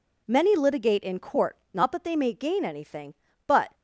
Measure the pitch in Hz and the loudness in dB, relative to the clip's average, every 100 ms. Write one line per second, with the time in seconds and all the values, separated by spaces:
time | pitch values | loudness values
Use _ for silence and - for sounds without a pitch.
0 | _ _ - 247 370 392 277 269 220 208 | _ _ 0 2 4 4 2 2 0 0
1 | 190 185 - 185 170 - _ 185 254 359 | -2 -8 -4 -2 -2 -4 _ -2 0 0
2 | 339 320 254 190 285 392 226 147 151 151 | -4 -2 -2 -2 -4 -2 -4 -6 -12 -14
3 | 147 - _ _ - 269 104 _ | -14 -20 _ _ 2 2 2 _